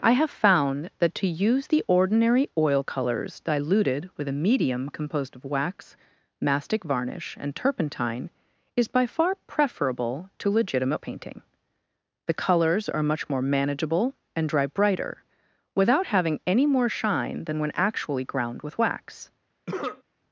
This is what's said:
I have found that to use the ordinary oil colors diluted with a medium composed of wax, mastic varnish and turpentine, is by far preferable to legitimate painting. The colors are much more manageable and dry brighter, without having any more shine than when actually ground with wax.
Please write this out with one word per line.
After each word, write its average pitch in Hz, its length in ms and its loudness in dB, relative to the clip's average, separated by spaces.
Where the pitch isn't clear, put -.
I 233 100 6
have 285 180 2
found 143 640 2
that 170 180 2
to - 120 0
use 202 400 0
the 302 180 2
ordinary 226 720 4
oil 143 260 2
colors 123 560 -4
diluted 151 760 0
with 139 100 -4
a 139 60 -2
medium 143 560 0
composed 147 460 -4
of 131 100 -16
wax, 143 500 -4
mastic 143 420 0
varnish 127 560 -4
and 143 160 -6
turpentine, 143 760 -2
is 233 120 2
by 254 180 2
far 349 300 0
preferable 135 960 -2
to 202 100 0
legitimate 147 540 0
painting. - 440 -10
The 160 80 0
colors 170 560 2
are 151 120 0
much 151 280 -2
more 135 100 0
manageable 143 720 0
and 160 140 0
dry 139 160 2
brighter, - 580 -2
without 240 340 2
having 165 380 0
any 226 200 4
more 262 240 2
shine 165 560 -2
than 156 120 -4
when 151 160 -2
actually 147 520 -2
ground 120 360 -6
with 151 160 -10
wax. - 520 -4